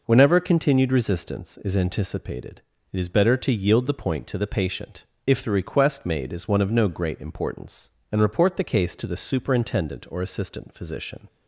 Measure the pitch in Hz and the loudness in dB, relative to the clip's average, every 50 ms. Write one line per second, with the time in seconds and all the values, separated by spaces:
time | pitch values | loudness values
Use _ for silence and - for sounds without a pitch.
0 | _ - 117 120 139 143 170 175 175 - 180 160 - 156 135 131 135 127 131 127 | _ 6 6 6 8 6 6 2 4 2 0 2 4 2 2 2 2 4 2 0
1 | 113 - 95 85 - - 69 - 87 - - - - 98 92 98 92 90 - - | 2 2 -2 -2 -2 -8 -10 -10 -10 -14 -18 -6 -4 0 2 2 2 2 0 -2
2 | 95 - - 95 _ - 76 62 - - - - _ _ _ _ _ _ - 95 | -2 -2 -4 -8 _ -8 -10 -8 -10 -12 -16 -18 _ _ _ _ _ _ -6 -4
3 | 90 90 - 110 98 110 127 131 - - 120 101 95 101 107 120 127 135 143 - | -4 0 2 4 4 4 4 2 2 -2 -2 2 4 4 4 4 4 0 -4 -2
4 | - 92 82 71 - - - 90 101 - - 110 92 90 - - 90 - - - | -2 -2 -2 -2 -4 -6 -4 -4 -4 -2 0 -2 -2 -2 -2 -6 -12 -12 -14 -20
5 | _ _ _ _ _ - 135 - - 117 101 98 92 - - 139 139 143 - - | _ _ _ _ _ 0 0 0 0 0 0 0 -2 0 2 2 2 2 0 -4
6 | - 90 80 73 65 64 - 87 - - 101 101 98 95 110 117 110 95 85 - | -4 -2 -2 -2 -2 -6 -8 -8 -2 0 2 2 2 2 2 2 2 2 0 -2
7 | 87 80 69 - 76 80 - - 85 65 50 50 - - - - - - _ _ | -4 -4 -4 -6 -10 -12 -6 -6 -6 -6 -6 -8 -14 -16 -16 -18 -20 -20 _ _
8 | _ _ - 107 107 104 - - 170 185 180 - 175 - - 107 90 87 - - | _ _ 2 2 2 2 4 2 2 2 2 -2 -4 0 0 0 0 0 -2 -6
9 | - 92 90 - - - 135 127 - - 131 120 117 - - 98 82 71 69 62 | -6 -6 -6 -8 -4 -4 -4 -2 0 0 0 0 0 0 -2 -2 -2 -2 -6 -10
10 | - - 78 90 92 - - - 95 - - - 50 - _ - 90 80 78 57 | -12 -8 -4 -4 -4 -4 -4 -6 -6 -6 -6 -12 -14 -16 _ -12 -10 -8 -8 -8
11 | - - - - - - _ _ _ | -8 -10 -12 -14 -18 -20 _ _ _